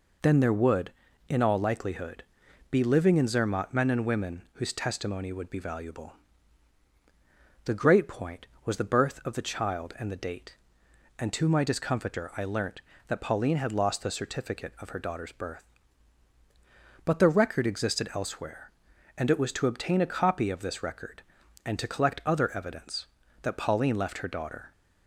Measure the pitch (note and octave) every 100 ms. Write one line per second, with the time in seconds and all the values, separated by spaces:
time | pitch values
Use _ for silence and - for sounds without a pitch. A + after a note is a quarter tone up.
0 | _ _ D3+ D3+ B2+ G#2 B2+ G2 F2 _
1 | _ _ _ C3 A#2 G2+ G#2+ A2+ G2+ F2+
2 | E2+ - - _ _ - - C3 A#2+ C#3+
3 | F#3 E3+ B2 A#2+ A2 F#2+ F#2+ B2+ B2+ A#2+
4 | A2+ A2+ F2+ F2 - - B2 - B2+ -
5 | G#2 F#2+ F#2+ F#2 F2+ F#2+ E2+ E2 E2 D#2+
6 | D#2+ - _ _ _ _ _ _ _ _
7 | _ _ _ _ _ _ - G#2 C#3+ F#3+
8 | D#3+ - F2+ E2+ - _ - G#2 G#2 A#2+
9 | C#3 - - A#2+ - - G#2+ F2+ E2+ -
10 | G#2+ F#2 F2+ F2 - - _ _ _ _
11 | _ - A2+ - D#3+ D#3 C#3 B2+ - A#2+
12 | - - E2+ - G2 G#2+ F#2+ - _ -
13 | - A2+ - G#2+ B2 D#3 C3+ G#2 G2+ -
14 | - - G#2 - - G2+ - - G#2 F#2
15 | F2 E2+ E2 - F2 E2 _ _ _ _
16 | _ _ _ _ _ _ _ - - -
17 | - D#3+ F3+ E3 A3+ - A#2 G2+ A2 -
18 | G#2+ G2+ G2 - D#2 - - _ _ -
19 | - - C3 D3+ C3 - C3 A#2+ - F#3
20 | F3 - F3+ F3+ G2+ F2+ F#2+ - F2 -
21 | - - _ _ _ - - G#2+ - -
22 | C#3 - - D#3+ B2 G2 F2 D#2+ - -
23 | - _ _ _ A#2+ - - G#2+ C3+ G#2+
24 | G2 - F#2+ E2+ D#2 - - _ _ _